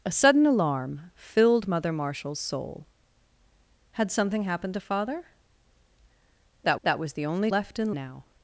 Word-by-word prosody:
A 190 - -4
sudden 285 - +7
alarm 150 - 0
filled 230 -1 +3
Mother 170 -2 -1
Marshall's 145 -1 -5
soul. - - -7 1.1
Had 220 -5 -2
something 210 0 0
happened 185 0 -4
to 205 - -4
Father? 210 - -4 1.4
That - - +2
that - - +2
was 160 -3 -7
the 150 0 -5
only 190 +8 -1
left 200 +3 -2
in 220 -1 -1
now. 135 -1 -11
190 Hz, 140 wpm, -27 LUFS, 150-220 Hz, 1.4 s, sudden